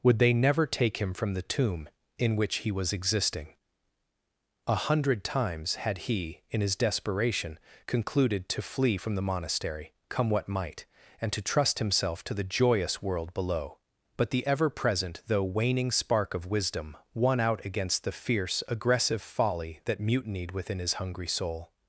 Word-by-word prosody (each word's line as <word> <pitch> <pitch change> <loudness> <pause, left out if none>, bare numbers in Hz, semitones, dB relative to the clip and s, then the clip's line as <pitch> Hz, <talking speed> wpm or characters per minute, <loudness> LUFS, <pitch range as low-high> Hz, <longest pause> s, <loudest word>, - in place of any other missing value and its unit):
Would 125 -3 +7
they 120 0 +7
never 140 +6 +5
take 120 -5 +1
him 100 -4 -2
from 100 0 -2
the 95 - -3
tomb 90 - -1 0.3
in 115 -3 +2
which 105 -1 +1
he 110 - -2
was 95 -3 0
existing? 95 -5 0 1.1
A - - +2
hundred 140 -8 +2
times 95 -9 -1
had 105 -5 -3
he, 90 -5 -3
in 110 - -1
his 100 -1 +2
desperation, 105 -6 0 0.3
concluded 115 -5 +1
to - - -1
flee 130 -6 +1
from 105 +3 -3
the 95 - -2
monastery, 80 -4 -3 0.2
come 125 -3 +1
what 105 -2 0
might, 95 -5 -5 0.3
and 110 -2 -3
to 110 - 0
trust 140 +7 +3
himself 95 -5 +1
to - - -4
the 100 - -2
joyous 105 -1 +2
world 90 -3 -3
below, 90 -5 -3 0.4
but 120 -3 +1
the 125 0 0
ever 140 +3 +3
present 95 -10 -1
though 100 -3 +2
waning 125 +6 +1
spark 105 -4 +2
of 90 0 -5
wisdom 90 -7 -2 0.2
won 125 +2 +3
out 115 -2 +1
against 95 -2 0
the - - -2
fierce, 100 -7 -1
aggressive 120 -2 +2
folly 80 -4 -2
that - - -2
mutinied 105 -6 -1
within 95 0 -5
his 90 0 +2
hungry 90 -1 -6
soul. 80 +1 -2
105 Hz, 165 wpm, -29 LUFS, 90-120 Hz, 1.1 s, Would